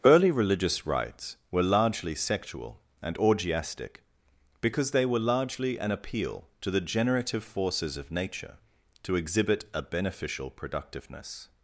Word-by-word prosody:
Early 180 Hz, +3 st, +10 dB
religious 100 Hz, -, +2 dB
rites -, -, -3 dB
were 90 Hz, -, +3 dB
largely 100 Hz, -3 st, +3 dB
sexual -, -, -3 dB, 0.2 s
and 85 Hz, +1 st, -5 dB
orgiastic 90 Hz, -7 st, 0 dB, 0.6 s
because 135 Hz, +5 st, +1 dB
they 130 Hz, -2 st, +5 dB
were 120 Hz, -2 st, +2 dB
largely 125 Hz, +1 st, 0 dB
an 105 Hz, -2 st, -2 dB
appeal 100 Hz, -, -4 dB, 0.2 s
to 95 Hz, -, -2 dB
the 95 Hz, 0 st, +2 dB
generative 115 Hz, +4 st, 0 dB
forces 95 Hz, -8 st, -2 dB
of 70 Hz, +1 st, -11 dB
Nature 90 Hz, +3 st, -5 dB, 0.5 s
to 90 Hz, -, -2 dB
exhibit 105 Hz, +6 st, +2 dB
a -, -, -2 dB
beneficial 85 Hz, -7 st, -4 dB
productiveness. -, -, -9 dB
100 Hz, 130 wpm, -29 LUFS, 85-120 Hz, 0.6 s, Early